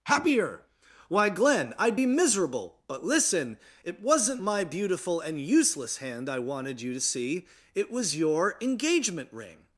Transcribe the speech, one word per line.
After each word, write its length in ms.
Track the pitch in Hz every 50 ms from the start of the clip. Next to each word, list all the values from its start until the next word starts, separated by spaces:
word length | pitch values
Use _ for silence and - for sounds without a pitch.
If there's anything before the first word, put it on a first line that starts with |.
| _
"Happier! 600 | - 294 294 - 302 285 233 185 131 90 - - _ _ _ _ - - - -
Why 220 | _ 165 202 208 208
Glenn, 440 | 190 170 233 285 277 190 135 113 -
I'd 200 | - 214 233 214
be 100 | 247 262
miserable!... 720 | 254 254 311 359 285 - 196 175 139 127 120 95 85 - _ _
But 160 | - 135 131 160
listen. 540 | 190 294 320 - - - 170 135 120 107 - - - - -
It 180 | - 175 175 -
wasn't 420 | 202 262 311 302 220 226 - 175
my 240 | 185 208 208 202 190
beautiful 560 | 156 139 185 208 196 185 - - 180 175 165
and 200 | 160 160 160 147
useless 580 | 139 156 262 320 302 - - 143 123 113 - -
hand 300 | 135 131 120 120 131 139
I 100 | 135 127
wanted 440 | 120 131 143 135 131 135 131 117
you 100 | 117 127 123
to 60 | 131
see. 460 | - - - 131 120 127 156 180 175 _ - - _ _ _
It 160 | 190 208 -
was 260 | 226 254 240 180 147
your 400 | 156 160 156 156 160 180 202 - -
engagement 720 | 226 262 262 214 285 320 349 339 247 - 180 156 127 -
ring." 320 | - 113 110 90 82 - _ _ _